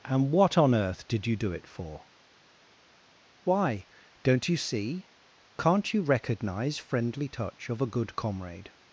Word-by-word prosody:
And 135 +1 +1
what 185 +1 +5
on 145 -6 +8
earth 95 -5 -1
did 115 -2 -2
you 115 - +2
do 105 -2 -2
it 85 - -9
for?'' 80 -4 -13 1.4
Why, 180 - +1 0.4
don't 130 +4 +3
you 170 - +3
see? 130 - -4 0.5
Can't 185 +7 +3
you 210 -2 +2
recognise 120 - -1
friendly 125 +3 -2
touch 115 -4 -8
of 120 +1 -4
a 135 - +2
good 115 -5 -4
comrade 95 -6 -7
125 Hz, 150 wpm, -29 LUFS, 105-145 Hz, 1.4 s, on